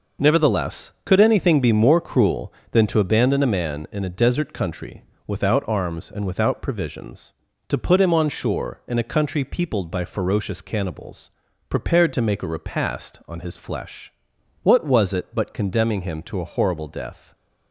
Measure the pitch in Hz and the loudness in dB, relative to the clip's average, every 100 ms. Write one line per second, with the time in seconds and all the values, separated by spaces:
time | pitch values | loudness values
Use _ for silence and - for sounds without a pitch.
0 | _ - 139 156 147 92 69 - - _ | _ 0 2 4 2 2 -2 -6 -12 _
1 | - 190 220 214 180 151 123 107 113 165 | 2 6 6 6 4 4 4 4 6 4
2 | - 135 101 65 71 _ _ 117 107 110 | 2 2 4 2 -6 _ _ 2 4 2
3 | 92 110 127 139 135 95 82 73 78 104 | 2 2 2 2 0 0 -2 -4 -8 -6
4 | 95 90 117 127 151 - 92 - 69 - | -6 2 2 2 -6 -4 -4 -4 -12 -14
5 | _ _ - 101 98 123 - 107 90 82 | _ _ -6 -2 2 0 0 -2 -2 -6
6 | - 104 98 90 113 - - 113 78 - | -8 -6 -4 0 -2 -2 -6 -4 -6 -8
7 | - - - _ _ _ _ 127 - 185 | -14 -14 -18 _ _ _ _ -4 2 2
8 | 185 165 156 - 117 85 62 - - 120 | 4 2 0 -2 -2 -2 -4 -8 -6 -4
9 | - 160 147 151 135 - 175 104 85 90 | -2 -2 -2 -2 -4 -4 -2 -4 -4 -4
10 | 90 - 92 104 - 90 - 107 98 73 | -4 -2 0 0 -2 -8 -6 -4 -4 -6
11 | 50 - - _ _ _ _ 123 - 170 | -14 -14 -16 _ _ _ _ -4 2 2
12 | 165 131 110 101 87 80 - 160 110 62 | 2 2 0 0 -2 -6 -6 -4 -4 -4
13 | - - - 82 87 - - 73 - - | -12 -16 -12 -10 -8 -10 -8 -8 -8 -16
14 | - _ _ _ _ _ 180 247 147 123 | -20 _ _ _ _ _ 2 2 4 2
15 | 95 92 - 120 107 - 101 113 113 104 | 2 -2 -4 -4 -4 -4 -2 0 0 -2
16 | 90 80 - 98 82 - 101 80 78 71 | -4 -8 -6 -6 -6 -2 0 -2 -8 -8
17 | 60 - _ _ _ _ _ | -10 -12 _ _ _ _ _